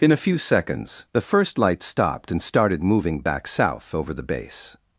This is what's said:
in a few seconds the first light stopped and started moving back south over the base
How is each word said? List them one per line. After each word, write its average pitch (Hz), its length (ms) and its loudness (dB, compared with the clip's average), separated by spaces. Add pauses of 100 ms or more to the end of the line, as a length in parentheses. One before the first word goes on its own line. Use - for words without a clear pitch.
in 156 100 6
a 151 60 6
few 180 220 0
seconds - 720 -2
the 117 80 2
first - 380 0
light 95 260 2
stopped - 480 -2
and 85 100 0
started 101 400 2
moving 82 380 2
back 71 260 -4
south 78 480 -2
over 80 200 -4
the 65 100 -8
base - 540 -8 (200)